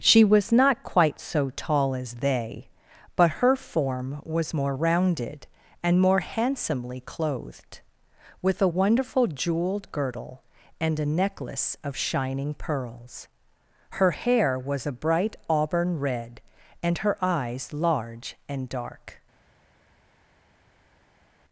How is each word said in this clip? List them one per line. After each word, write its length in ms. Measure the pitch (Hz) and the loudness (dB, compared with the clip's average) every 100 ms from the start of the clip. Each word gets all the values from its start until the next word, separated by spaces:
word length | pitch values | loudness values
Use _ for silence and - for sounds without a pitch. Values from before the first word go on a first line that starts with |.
She 200 | - 226 | 6 6
was 280 | 208 208 - | 8 6 4
not 300 | 233 277 254 | 4 4 0
quite 380 | - 185 156 - | 0 2 2 0
so 320 | - 156 135 | -4 -2 -2
tall 420 | - - 147 139 | -4 -2 0 0
as 200 | 131 123 | -2 -6
they, 520 | 117 143 131 117 - - _ _ - - | -4 -2 0 -4 -10 -16 _ _ -20 -8
but 260 | - 170 - | 2 2 4
her 180 | 247 262 | 2 2
form 640 | - 170 135 127 127 143 | -2 -2 0 -2 -6 -8
was 320 | 165 165 160 | -4 -2 -2
more 220 | 151 139 135 | -2 -2 0
rounded 720 | 165 170 185 156 120 147 - _ _ _ | 2 4 2 0 -4 -8 -18 _ _ _
and 180 | 175 180 | 2 4
more 200 | 185 190 | 4 4
handsomely 800 | - - 247 277 - 135 123 127 | 0 -2 -2 -2 -4 -4 -4 -10
clothed, 800 | - - 156 131 123 - _ - _ _ _ _ - - | -10 -4 -2 -2 -8 -16 _ -20 _ _ _ _ -20 -2
with 220 | 185 185 | -2 2
a 60 | |
wonderful 600 | 190 165 196 233 254 269 | 2 2 2 2 2 0
jeweled 640 | 233 139 170 165 180 202 - | 0 0 -2 0 0 -4 -6
girdle 500 | 147 135 120 127 131 _ _ - - | -4 -4 -6 -12 -16 _ _ -20 -4
and 180 | 160 156 | -2 0
a 60 | |
necklace 720 | 147 160 196 - 127 127 - - | 0 2 0 -2 -8 -6 -8 -6
of 140 | 143 | -8
shining 580 | 131 - 143 131 135 143 | -6 -2 -2 -2 -2 -4
pearls. 760 | 147 - 143 123 117 117 - - _ _ _ _ _ _ | -6 -4 -4 -4 -12 -16 -18 -20 _ _ _ _ _ _
Her 200 | - 185 | 0 0
hair 480 | - 240 247 147 131 | 2 2 2 2 0
was 260 | 131 143 | -2 -2
a 60 | 147 | -4
bright 460 | 123 156 165 214 - - | -2 0 2 0 -4 -2
auburn 520 | 156 151 170 175 165 | 0 2 0 0 -2
red, 400 | 139 120 117 120 - _ - - | -2 -4 -6 -16 -20 _ -20 -4
and 140 | 170 175 | -2 0
her 200 | 208 - | 0 0
eyes 500 | 185 165 120 127 - | 0 0 -2 -6 -8
large 640 | 147 170 139 117 117 - - - | -2 0 0 -2 -10 -14 -16 -8
and 180 | 139 127 | -6 -4
dark. 540 | 127 120 - - - _ _ _ _ _ _ _ _ _ _ _ _ _ _ _ _ _ _ _ _ _ _ _ | -6 -6 -12 -20 -20 _ _ _ _ _ _ _ _ _ _ _ _ _ _ _ _ _ _ _ _ _ _ _